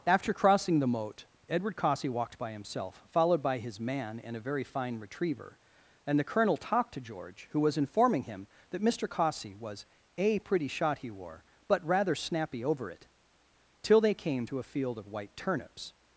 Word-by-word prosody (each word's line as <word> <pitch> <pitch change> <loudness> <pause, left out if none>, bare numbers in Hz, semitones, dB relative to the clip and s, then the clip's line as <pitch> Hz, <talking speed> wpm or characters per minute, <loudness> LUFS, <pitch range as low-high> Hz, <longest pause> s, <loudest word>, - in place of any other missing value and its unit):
After 190 +4 +5
crossing 195 -5 +5
the 135 - +2
moat, 110 -4 -3 0.2
Edward 185 +7 -1
Cossey 145 +1 +1
walked 120 -2 -4
by 110 - -6
himself, 100 -2 -9
followed 170 0 +4
by 130 -3 0
his 115 -3 -9
man 115 -2 -4
and 115 0 -10
a - - -6
very 135 +3 -3
fine 125 -2 -5
retriever, 120 - -6 0.5
and 145 0 +4
the - - +2
Colonel 210 -1 +3
talked 235 - 0
to 140 - -7
George, 115 -2 -13
who 150 - 0
was 150 0 +3
informing 155 - +4
him 100 -4 -12 0.2
that 180 - -5
Mister 230 0 +2
Cossey 155 - -1
was 105 0 -11 0.3
"a 205 +3 +3
pretty 185 -7 0
shot, 150 0 0
he 125 - -9
wore, 90 -5 -14 0.2
but 200 -5 +3
rather 180 -1 +2
snappy 155 -8 -3
over 145 -4 -1
it," - - -18 0.7
till 215 +1 +8
they 220 -2 +4
came 150 - -3
to 130 +3 -5
a - - -10
field 125 -5 -3
of 105 - -16
white 105 -1 -9
turnips. - - -5
140 Hz, 190 wpm, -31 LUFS, 115-180 Hz, 0.7 s, till